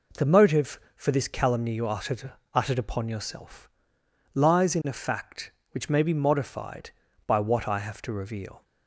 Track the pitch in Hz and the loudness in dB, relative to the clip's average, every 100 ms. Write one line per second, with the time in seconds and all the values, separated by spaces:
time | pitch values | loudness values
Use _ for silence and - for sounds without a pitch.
0 | _ - 139 185 208 151 135 - _ _ | _ -2 6 8 8 6 0 -10 _ _
1 | - 135 - - 135 120 117 113 113 104 | 0 0 -2 0 2 2 -2 -4 -4 -4
2 | - 120 131 - _ 139 - 123 110 - | -6 -8 -8 -18 _ -2 0 -2 -2 -4
3 | 113 110 - - - - - _ _ _ | -4 -6 -8 -12 -18 -20 -20 _ _ _
4 | _ _ _ 139 151 175 185 160 143 120 | _ _ _ 2 4 6 2 0 -4 -6
5 | - 110 - - - _ _ 131 - 147 | -6 -6 -8 -16 -18 _ _ -10 0 0
6 | 156 156 139 147 - - 101 - - _ | 2 2 2 2 -2 -10 -12 -14 -16 _
7 | _ _ - 107 107 117 107 101 104 - | _ _ 0 0 2 0 0 -4 -4 -10
8 | - 104 98 107 95 - _ _ | -8 -6 -6 -8 -10 -16 _ _